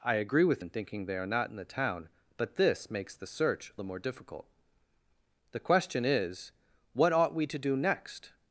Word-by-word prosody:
I -, -, +2 dB
agree 120 Hz, +10 st, +4 dB
with 180 Hz, -, +3 dB
in 90 Hz, -, -10 dB
thinking 105 Hz, -1 st, -7 dB
they 95 Hz, 0 st, -4 dB
are 95 Hz, 0 st, -4 dB
not 120 Hz, +4 st, 0 dB
in 105 Hz, -, -13 dB
the 95 Hz, -, -9 dB
town, 90 Hz, -12 st, -3 dB, 0.3 s
but -, -, -4 dB
this -, -, +3 dB
makes -, -, -7 dB
the -, -, -13 dB
search -, -, -1 dB
the 105 Hz, -, -9 dB
more 95 Hz, -1 st, -8 dB
difficult. 130 Hz, +6 st, -9 dB, 1.0 s
The -, -, -6 dB
question 170 Hz, -8 st, +2 dB
is, 90 Hz, -10 st, 0 dB, 0.4 s
what 175 Hz, -, +5 dB
ought 165 Hz, 0 st, +4 dB
we 155 Hz, -1 st, 0 dB
to 150 Hz, 0 st, -6 dB
do 135 Hz, 0 st, 0 dB
next?" 135 Hz, -, -2 dB
120 Hz, 200 wpm, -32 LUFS, 95-145 Hz, 1.0 s, what